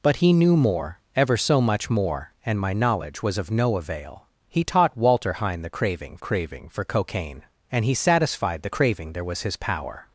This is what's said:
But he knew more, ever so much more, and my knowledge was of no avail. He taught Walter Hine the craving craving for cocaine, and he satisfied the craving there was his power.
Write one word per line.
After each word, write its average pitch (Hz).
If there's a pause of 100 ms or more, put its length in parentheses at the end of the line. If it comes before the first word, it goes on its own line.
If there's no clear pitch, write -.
But 147
he 175
knew 170
more, 85 (160)
ever 127
so 143
much 110
more, 87 (120)
and 107
my 95
knowledge 101
was 98
of 92
no 113
avail. 76 (220)
He 165
taught 170
Walter 117
Hine 90
the 82
craving 87
craving 92
for -
cocaine, 82 (260)
and 117
he 131
satisfied 139
the -
craving 95
there 87
was 87
his 101
power. 69